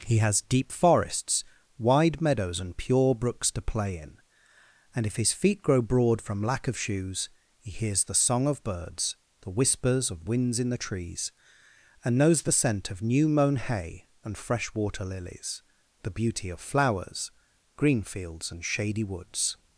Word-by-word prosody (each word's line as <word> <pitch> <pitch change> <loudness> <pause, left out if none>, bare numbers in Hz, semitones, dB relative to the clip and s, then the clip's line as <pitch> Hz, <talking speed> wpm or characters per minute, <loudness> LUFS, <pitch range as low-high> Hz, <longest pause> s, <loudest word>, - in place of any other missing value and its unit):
He 115 -2 +2
has 105 -2 +4
deep 130 +5 0
forests, 165 -5 +3 0.3
wide 145 +7 +4
meadows 105 - 0
and 90 -2 -10
pure 130 +1 +3
brooks 120 +1 0
to - - -7
play 100 -4 -4
in; 70 -3 -18 0.8
and 120 - -1
if 105 -2 -4
his 110 -2 +4
feet 195 +1 +1
grow 140 -7 +4
broad 120 -1 +2
from 100 -2 -6
lack 130 +6 -2
of 125 -5 -2
shoes, 95 -2 -3 0.3
he - - -15
hears 100 0 +1
the 100 - -7
song 125 +6 +5
of 145 -4 -2
birds, 90 -5 -3 0.3
the - - -11
whispers 130 +2 +3
of 90 +1 -12
winds 120 +1 0
in 125 -1 -1
the 125 - -2
trees, 90 -7 -6 0.7
and 125 -1 +2
knows 150 +1 +6
the 165 - +1
scent 100 -5 +3
of 95 - -11
new 130 +7 +3
mown 140 -2 +3
hay 110 -8 -6 0.2
and 105 -4 -9
fresh 120 0 -3
water 105 -2 -4
lilies, 95 0 -8 0.4
the - - -6
beauty 110 -1 -3
of 90 - -11
flowers, 130 -10 -1 0.4
green 140 -6 +3
fields 85 -5 -9
and 85 0 -14
shady 105 +5 -2
woods. 95 0 -2
110 Hz, 170 wpm, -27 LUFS, 95-130 Hz, 0.8 s, knows